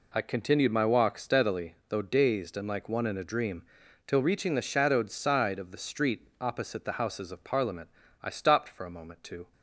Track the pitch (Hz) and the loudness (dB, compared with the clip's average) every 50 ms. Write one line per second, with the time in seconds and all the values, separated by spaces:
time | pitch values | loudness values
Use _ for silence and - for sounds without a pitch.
0 | _ _ - 113 - - - 117 101 - 147 147 139 117 110 113 110 110 117 123 | _ _ -4 -4 -4 -2 -4 -4 2 2 4 4 4 4 4 4 4 4 6 4
1 | 117 104 - - - - 135 135 120 107 92 90 85 82 - _ _ _ 110 107 | 4 4 0 -4 -2 2 2 2 4 2 0 -2 -4 -8 -12 _ _ _ -4 -4
2 | 98 90 - 135 143 127 110 101 87 - - 101 101 104 104 98 - - 110 117 | -2 0 2 4 4 4 2 0 -4 -6 -8 -6 -4 -4 -4 -6 -4 -4 -2 -2
3 | 117 110 101 95 90 82 113 117 120 104 90 80 - _ - - - - - _ | -2 -2 -2 -4 -6 -4 -4 -2 -2 -2 -4 -8 -12 _ -20 -20 -20 -20 -20 _
4 | _ - 139 135 127 160 202 196 - 185 151 127 - - - 143 139 147 139 123 | _ 2 2 2 4 2 0 0 0 0 0 0 -2 0 0 2 2 4 4 2
5 | 110 98 - - - 139 143 135 117 101 98 92 95 90 90 - - - - - | 2 0 -6 -4 0 0 2 2 2 0 -2 -4 -8 -12 -12 -12 -12 -12 -4 -2
6 | 185 135 107 90 - - _ _ 123 123 - - 110 - - 107 - 107 101 - | 0 0 0 -4 -8 -20 _ _ -6 -4 -4 -4 -8 -8 -8 -8 -8 -6 -4 -4
7 | 120 110 - - 98 85 90 - _ - - 135 131 110 90 85 80 - _ _ | -4 -4 -4 -8 -10 -10 -10 -14 _ -2 0 0 0 0 -4 -8 -12 -14 _ _
8 | _ _ _ _ - 98 - - - 156 151 - - - - - 92 87 87 85 | _ _ _ _ -12 -12 -12 2 4 6 6 6 2 -4 -12 -12 -10 -10 -10 -12
9 | 80 82 85 _ - - 90 87 87 _ _ _ | -12 -14 -16 _ -14 -12 -12 -12 -12 _ _ _